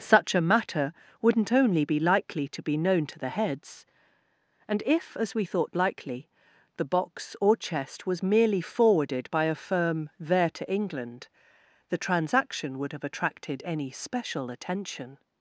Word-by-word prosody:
Such 215 -1 +6
a 180 - +4
matter 165 -6 +2 0.3
wouldn't 230 -1 +4
only 235 - +5
be 150 +1 +1
likely 165 -3 +2
to - - -10
be 150 -1 0
known 170 0 +3
to - - -13
the 130 - -4
heads; 160 -4 -4 0.8
and 210 0 -1
if, 320 +5 +1
as 225 -2 -3
we 220 - +1
thought 185 - -2
likely, 160 -6 -2 0.5
the - - -1
box 180 +4 -2
or 210 +3 +6
chest 145 -9 -6
was 185 -2 -2
merely 210 0 +4
forwarded 160 - +3
by 160 -1 +2
a 160 0 +1
firm 165 -3 -1
there 170 0 +2
to - - -9
England, 145 - -4 0.6
the 175 - -1
transaction 165 - 0
would 140 +2 -5
have 150 - -10
attracted 145 0 -4
any 150 -6 -4
special 155 - -5
attention. 140 -3 -7
170 Hz, 155 wpm, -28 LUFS, 150-200 Hz, 0.8 s, Such